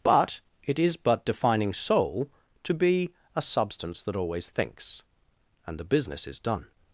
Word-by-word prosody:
But - - +5 0.2
it 140 +3 0
is 170 0 +4
but 120 -8 +2
defining 110 -3 +2
soul 135 +3 +2 0.3
to 180 - +1
be 180 +1 +3 0.2
"a 160 - +1
substance 85 - 0
that 105 -1 -4
always 85 -2 -3
thinks," - - -4 0.6
and 80 - -8
the 85 - -8
business 85 - 0
is 70 - -6
done. - - -3
115 Hz, 155 wpm, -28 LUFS, -, 0.6 s, But